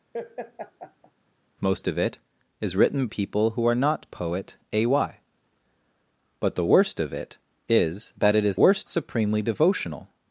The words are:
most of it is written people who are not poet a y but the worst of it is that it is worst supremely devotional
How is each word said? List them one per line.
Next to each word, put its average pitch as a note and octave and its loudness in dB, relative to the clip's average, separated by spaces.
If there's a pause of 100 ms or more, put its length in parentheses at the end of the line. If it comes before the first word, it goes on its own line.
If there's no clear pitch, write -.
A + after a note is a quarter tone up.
(1600)
most F#2+ -2
of D#2+ -2
it F#2+ -2 (420)
is F#2 -4
written A#2+ 2
people G#2+ -2
who A#2 0
are A#2+ 2
not C#3+ -2
poet F2 -6 (160)
a A2+ 2
y B2 0 (1200)
but G2+ -2
the F2 0
worst E3 2
of D2+ -4
it - -10 (320)
is F#2 0
that G#2 2
it G#2 2
is G2 0
worst E3+ 2
supremely G#2+ -2
devotional G#2 -2 (180)